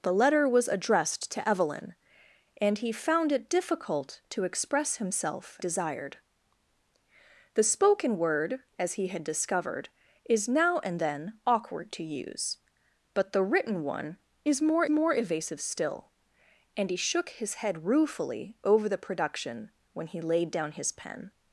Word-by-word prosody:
The 180 Hz, -2 st, +2 dB
letter 280 Hz, +7 st, +6 dB
was 245 Hz, -1 st, +5 dB
addressed 200 Hz, +2 st, +1 dB
to -, -, -5 dB
Evelyn, -, -, 0 dB, 0.7 s
and 205 Hz, 0 st, +2 dB
he 235 Hz, 0 st, -2 dB
found 320 Hz, +6 st, +2 dB
it 250 Hz, -3 st, 0 dB
difficult 325 Hz, -, -1 dB
to 205 Hz, -, -3 dB
express 280 Hz, -, 0 dB
himself 200 Hz, -3 st, -3 dB
desired. -, -, -4 dB, 1.4 s
The 220 Hz, -, +6 dB
spoken 305 Hz, -, +5 dB
word, 165 Hz, -, 0 dB, 0.2 s
as 175 Hz, -1 st, -1 dB
he 195 Hz, -2 st, -2 dB
had 180 Hz, -3 st, -7 dB
discovered, 160 Hz, +4 st, -2 dB, 0.4 s
is 225 Hz, -1 st, +2 dB
now 330 Hz, +5 st, +4 dB
and 180 Hz, -, -4 dB
then 160 Hz, +7 st, -3 dB
awkward 215 Hz, -5 st, +1 dB
to 170 Hz, -, -7 dB
use, 155 Hz, -3 st, -4 dB, 0.6 s
but 195 Hz, 0 st, 0 dB
the 195 Hz, -2 st, +4 dB
written 190 Hz, -2 st, +1 dB
one 150 Hz, +4 st, -6 dB, 0.3 s
is 295 Hz, -2 st, +2 dB
more 320 Hz, +2 st, +4 dB
more 310 Hz, +2 st, +4 dB
evasive 160 Hz, -, -2 dB
still, -, -, -3 dB, 0.7 s
and 200 Hz, -3 st, -1 dB
he 180 Hz, -, -1 dB
shook 345 Hz, -, 0 dB
his 215 Hz, -4 st, -5 dB
head 190 Hz, -8 st, -4 dB
ruefully 305 Hz, -, 0 dB
over 215 Hz, +1 st, +5 dB
the 195 Hz, -2 st, -1 dB
production 190 Hz, +4 st, -5 dB, 0.2 s
when -, -, -7 dB
he 165 Hz, +2 st, -9 dB
laid 165 Hz, 0 st, +1 dB
down 155 Hz, -2 st, -3 dB
his -, -, -2 dB
pen. -, -, -13 dB
210 Hz, 150 wpm, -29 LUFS, 170-280 Hz, 1.4 s, letter